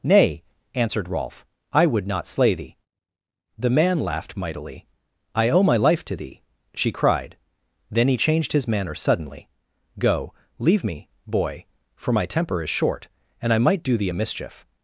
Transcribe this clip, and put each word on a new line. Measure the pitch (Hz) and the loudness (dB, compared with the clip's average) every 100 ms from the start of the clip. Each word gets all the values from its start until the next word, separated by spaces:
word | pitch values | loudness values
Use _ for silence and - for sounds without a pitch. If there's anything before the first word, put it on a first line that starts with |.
"Nay," | 135 196 113 76 _ _ _ | 6 6 4 0 _ _ _
answered | 127 117 110 90 | -4 -2 -2 -2
Rolf, | 82 62 - _ _ _ | -4 -4 -10 _ _ _
"I | 143 | 2
would | 170 113 95 | 4 2 -2
not | 92 | -4
slay | - - 123 | -2 2 2
thee." | 85 71 _ _ _ _ _ _ _ _ - | 2 -6 _ _ _ _ _ _ _ _ -4
The | 120 | 0
man | 131 180 175 | 2 2 0
laughed | 92 78 - | -2 -4 -6
mightily. | 98 87 76 76 69 _ _ _ _ _ | -8 -6 -6 -10 -14 _ _ _ _ _
"I | 113 113 | 0 2
owe | 160 | 4
my | 196 117 | 4 4
life | 127 170 | 4 2
to | - | -4
thee!" | 85 71 - _ _ _ | -8 -8 -14 _ _ _
she | - 117 | -4 -4
cried. | - 139 76 65 - _ _ _ _ _ | 0 0 0 -4 -18 _ _ _ _ _
Then | 110 123 | 0 2
he | 127 | 2
changed | - 160 151 | 2 0 0
his | 151 120 | -2 0
manner | 107 90 | -2 -4
suddenly. | 76 - 107 73 73 - _ _ _ _ 101 | -2 0 0 -2 -12 -18 _ _ _ _ -2
"Go, | 113 82 69 _ _ _ | 0 0 -4 _ _ _
leave | 127 202 | 0 2
me, | 104 78 - _ 113 | 0 -6 -14 _ -4
boy, | 104 80 76 - _ _ | -2 -2 -6 -16 _ _
for | _ - | _ -2
my | 113 | 0
temper | 90 160 170 87 | 0 -2 -2 -4
is | 80 | -2
short, | - 143 - - _ _ _ | -2 -2 -4 -12 _ _ _
and | 117 | 0
I | 113 | 2
might | 131 185 | 2 2
do | 135 | 0
thee | 113 98 | 0 0
a | |
mischief!" | 85 - - 65 - _ _ | -2 -4 -4 -10 -14 _ _